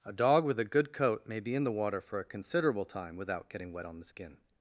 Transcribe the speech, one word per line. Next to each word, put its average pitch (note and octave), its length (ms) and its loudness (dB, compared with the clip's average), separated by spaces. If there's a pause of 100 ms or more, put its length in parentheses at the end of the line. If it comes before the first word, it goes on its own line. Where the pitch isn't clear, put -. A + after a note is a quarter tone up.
A G2+ 80 -10
dog C3 340 6
with C3 140 2
a A2+ 60 2
good D3 280 2
coat B2 340 0
may A2 120 -4
be A2 140 -2
in C#3 100 2
the B2+ 80 2
water G#2 300 0
for - 180 -6
a F#2 60 -6
considerable G#2+ 600 0
time F2 320 -8
without F#2 340 -6
getting F2+ 200 -8
wet F2 140 -8
on E2+ 160 -10
the E2 60 -14
skin. E2 340 -16 (240)